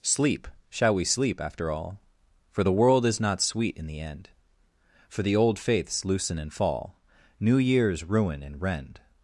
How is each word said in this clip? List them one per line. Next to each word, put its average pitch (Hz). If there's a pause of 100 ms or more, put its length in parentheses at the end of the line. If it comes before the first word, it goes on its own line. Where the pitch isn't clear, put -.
Sleep, - (220)
shall 110
we 90
sleep 123
after 80
all? 85 (520)
for 101
the 95
world 120
is 113
not 104
sweet -
in 80
the 78
end; 78 (800)
For -
the 101
old 110
faiths -
loosen 95
and 76
fall, 82 (400)
new 117
years 120
ruin 85
and 71
rend. 85 (240)